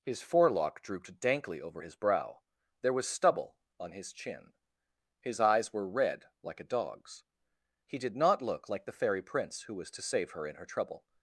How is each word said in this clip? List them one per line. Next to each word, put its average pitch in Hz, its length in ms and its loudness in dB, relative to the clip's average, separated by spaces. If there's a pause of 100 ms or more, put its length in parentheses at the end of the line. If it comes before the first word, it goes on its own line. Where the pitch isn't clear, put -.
His 120 160 -4
forelock 117 600 4
drooped 92 380 -10
dankly 123 420 0
over 80 220 -10
his 82 140 -14
brow; 87 440 2 (420)
there 127 120 2
was 127 140 -2
stubble - 500 2 (220)
on 87 120 -10
his 95 220 -14
chin; - 400 -12 (680)
his 117 200 -6
eyes 110 340 6
were 101 140 -2
red, 95 380 0 (160)
like - 180 -10
a 104 40 -14
dog's. - 600 -6 (640)
He - 120 -8
did 123 180 -4
not 165 260 4
look 107 280 -4
like 101 160 -4
the - 60 -8
Fairy 101 300 0
Prince - 420 -6
who 110 120 -10
was 87 160 -10
to - 100 -14
save 95 300 -2
her 78 160 -6
in 76 80 -10
her 90 100 -14
trouble. - 400 -6 (180)